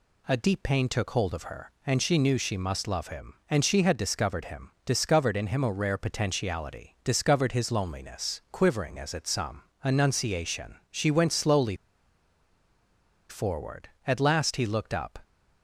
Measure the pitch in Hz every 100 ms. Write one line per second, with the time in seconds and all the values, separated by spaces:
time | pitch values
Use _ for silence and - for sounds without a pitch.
0 | _ _ - 160 196 190 - 135 127 -
1 | - 127 95 85 - - - _ - 131
2 | - 170 135 127 - 98 92 95 - 90
3 | - 76 57 - _ 151 - 202 185 143
4 | 101 - 101 87 - 82 67 _ - 127
5 | - 160 131 101 104 135 127 95 101 98
6 | 107 - 101 - 98 82 73 - - _
7 | - 123 - 139 127 123 117 113 90 69
8 | 65 - - - _ - 185 113 82 -
9 | - 82 - - 76 - _ _ 135 135
10 | 143 - 117 90 82 - 57 - _ -
11 | 156 147 170 - 151 147 117 92 _ _
12 | _ _ _ _ _ _ _ _ _ _
13 | _ _ _ - 107 78 53 - - _
14 | - 127 143 160 - - 113 107 - 92
15 | 62 - - _ _ _